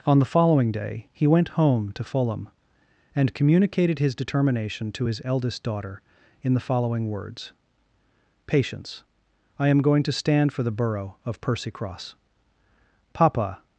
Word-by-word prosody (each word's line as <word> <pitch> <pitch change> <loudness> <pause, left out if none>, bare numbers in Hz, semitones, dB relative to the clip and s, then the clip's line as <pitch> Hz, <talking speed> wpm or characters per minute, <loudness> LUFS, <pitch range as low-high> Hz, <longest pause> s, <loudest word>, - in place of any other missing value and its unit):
On 140 -2 +6
the 135 - +4
following 155 -5 +4
day 110 +1 -7
he 150 - +1
went 165 +2 +5
home 130 -11 +2
to 120 - -7
Fulham, 115 -4 -3 0.7
and 135 -3 +2
communicated 170 +2 +3
his 140 -3 +1
determination 120 -5 -2
to 125 - -3
his 115 -3 -3
eldest 130 -3 -3
daughter 100 -4 -7 0.4
in 130 -1 +1
the 125 - +2
following 115 -3 -2
words; 100 -2 -9 0.9
"Patience, - - -2 0.6
I 140 - +2
am 140 0 +5
going 145 +1 +4
to 145 - -1
stand 145 +1 +2
for 130 - -4
the 120 -1 -2
borough 105 -4 -4
of 115 -5 -6
Percycross." - - -6 1.0
"Papa!" - - +2
125 Hz, 145 wpm, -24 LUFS, 110-145 Hz, 1.0 s, On